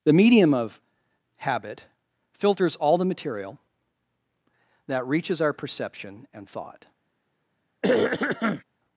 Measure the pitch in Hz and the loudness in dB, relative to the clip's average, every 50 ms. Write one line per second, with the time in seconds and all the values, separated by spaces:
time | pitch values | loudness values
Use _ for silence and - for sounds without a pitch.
0 | _ 156 151 175 202 240 247 220 185 156 139 123 117 107 - _ _ _ _ _ | _ 4 6 6 6 8 8 6 6 6 2 0 -2 -6 -10 _ _ _ _ _
1 | _ _ _ _ _ _ _ _ - 139 127 110 98 104 113 - - _ _ _ | _ _ _ _ _ _ _ _ -6 -6 -6 -6 -6 -12 -16 -16 -18 _ _ _
2 | _ _ _ _ _ _ _ _ - 208 202 - 185 165 - - 156 147 165 175 | _ _ _ _ _ _ _ _ 0 0 2 2 0 -2 0 -2 0 0 2 2
3 | 185 185 170 - - 151 117 101 95 98 113 _ _ _ _ _ _ _ _ _ | 0 -2 -4 -4 -8 -8 -8 -8 -10 -12 -14 _ _ _ _ _ _ _ _ _
4 | _ _ _ _ _ _ _ _ _ _ _ _ _ _ _ _ _ - 135 131 | _ _ _ _ _ _ _ _ _ _ _ _ _ _ _ _ _ -6 -6 -6
5 | 123 127 143 165 170 - 180 151 165 147 139 - - 139 - - 123 98 - - | -2 -2 -2 -2 -2 -4 -2 0 0 -2 -2 -4 -10 -12 -8 -8 -10 -10 -10 -14
6 | - 101 98 110 135 _ _ 110 98 - - 107 80 - - _ - _ _ _ | -18 -18 -18 -20 -20 _ _ -20 -20 -14 -14 -14 -14 -14 -18 _ -20 _ _ _
7 | _ _ _ _ _ _ _ _ _ _ _ _ _ _ _ _ - - 254 220 | _ _ _ _ _ _ _ _ _ _ _ _ _ _ _ _ 0 0 2 2
8 | 202 - - - 247 294 208 - 226 220 175 - _ _ _ _ _ _ _ | 2 0 -2 -4 -4 -4 -4 -4 -4 -4 -4 -6 _ _ _ _ _ _ _